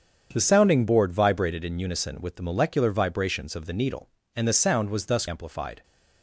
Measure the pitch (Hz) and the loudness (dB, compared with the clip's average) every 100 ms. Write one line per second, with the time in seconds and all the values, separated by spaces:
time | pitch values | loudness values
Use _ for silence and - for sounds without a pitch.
0 | _ _ _ 117 - 202 208 143 110 117 | _ _ _ -4 4 6 6 4 4 4
1 | 95 90 104 98 87 82 85 85 92 85 | 4 4 2 4 -2 -2 -6 -4 -4 -4
2 | - 69 85 - 87 92 156 151 120 101 | -6 -8 -10 -8 -6 0 0 2 0 2
3 | 95 87 95 - 73 85 82 90 131 67 | 0 0 -4 -4 -8 -10 -6 -2 -2 -4
4 | - _ _ - 117 110 196 131 104 104 | -14 _ _ -2 0 2 2 0 0 -4
5 | - 120 - 82 80 - 67 57 _ _ | -2 -2 -2 -8 -10 -10 -10 -12 _ _
6 | _ _ | _ _